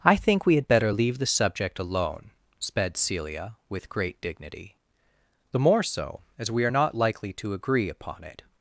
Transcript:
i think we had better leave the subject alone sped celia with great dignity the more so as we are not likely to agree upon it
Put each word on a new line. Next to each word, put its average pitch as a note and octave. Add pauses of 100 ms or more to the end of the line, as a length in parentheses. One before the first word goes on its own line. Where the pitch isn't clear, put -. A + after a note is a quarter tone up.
i F3+
think G3
we E3+
had C#3+
better A2
leave A#2
the C3
subject G2
alone F2+ (260)
sped -
celia E2 (120)
with F#2+
great F#2
dignity - (760)
the B2+
more F#3+
so - (160)
as A2
we A#2+
are A#2+
not C#3
likely A2
to G#2
agree G#2+
upon D#2
it - (180)